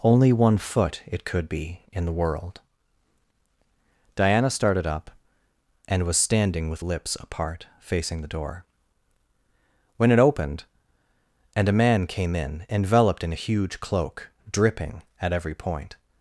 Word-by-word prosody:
Only 125 +3 +7
one 115 -2 +5
foot 95 - -1
it - - -8
could 85 -3 -3
be 80 +3 -8
in 90 -4 -4
the 85 - -3
world; 85 +2 -4 1.6
Diana 105 +7 +4
started 95 -7 +1
up, 75 0 -6 0.8
and 95 -2 0
was 85 -1 +1
standing 95 -7 +3
with 80 +1 -8
lips 85 -1 -4
apart, 80 +1 -8
facing 85 -2 -4
the 75 - -10
door, 80 +4 -8 1.3
when 115 +1 +5
it 120 - +7
opened, 85 - +3 0.9
and 105 -1 +2
a 100 - +4
man 110 -4 +4
came 90 -2 -3
in 75 +1 -6
enveloped 105 -1 +3
in 85 -1 -3
a - - -4
huge 100 +1 -3
cloak, - - -4 0.2
dripping 110 +2 0 0.2
at 90 -1 -1
every 80 -3 -3
point. - - -8
90 Hz, 140 wpm, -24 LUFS, 80-105 Hz, 1.6 s, Only